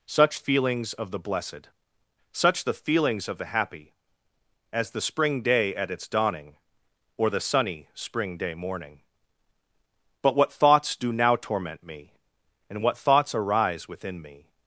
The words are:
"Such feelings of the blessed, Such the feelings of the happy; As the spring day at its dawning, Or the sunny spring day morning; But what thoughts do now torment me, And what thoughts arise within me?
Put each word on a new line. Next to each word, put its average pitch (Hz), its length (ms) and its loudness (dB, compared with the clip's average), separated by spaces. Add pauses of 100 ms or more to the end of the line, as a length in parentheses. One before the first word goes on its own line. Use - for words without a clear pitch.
"Such - 360 4
feelings 127 560 -2
of 98 180 -8
the 95 80 -4
blessed, 87 500 -6 (640)
Such - 320 2
the 120 80 0
feelings 147 560 0
of 92 80 -6
the 87 80 -8
happy; 85 480 -4 (800)
As 113 180 -2
the 113 80 -6
spring 147 420 -2
day 110 340 2
at 95 140 -4
its 87 200 -10
dawning, 87 480 -2 (580)
Or 110 140 2
the 98 100 0
sunny 95 540 -2
spring 98 440 -6
day 85 160 -4
morning; 85 500 -8 (1160)
But 131 140 2
what - 160 4
thoughts 147 460 4
do 120 160 -2
now 120 240 4
torment 90 460 -6
me, 76 320 -16 (540)
And 107 140 -6
what 117 140 0
thoughts 143 360 4
arise 101 540 0
within 90 340 -10
me? 73 280 -18 (160)